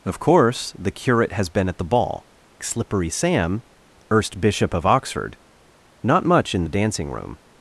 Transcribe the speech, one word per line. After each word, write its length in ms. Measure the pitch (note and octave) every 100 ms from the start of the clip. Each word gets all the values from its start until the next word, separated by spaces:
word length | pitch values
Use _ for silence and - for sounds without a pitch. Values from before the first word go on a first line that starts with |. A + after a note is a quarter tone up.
Of 140 | G2 -
course, 540 | - F3 A#2 A#2+ - -
the 140 | F#2
curate 420 | - - A#2 A2
has 160 | - F#2+
been 200 | G#2 F#2
at 80 | -
the 60 |
ball; 440 | E2 A#2+ F#2 - - _ _ _
"Slippery 460 | - A#2+ - G2+ E2+
Sam," 540 | - E3+ D#3+ E2+ G#2 - _ _ _ _
erst 280 | A2 - F#2+
Bishop 340 | G#2+ - G#2
of 120 | F2+
Oxford, 520 | F2+ B2+ - - G#1+ - _ _ _ _ _ _
not 220 | A2 E3+
much 300 | - F3 -
in 100 | G2
the 60 | E2
dancing 420 | G2+ G#2+ - D2
room. 280 | A#1 G1+ - _ _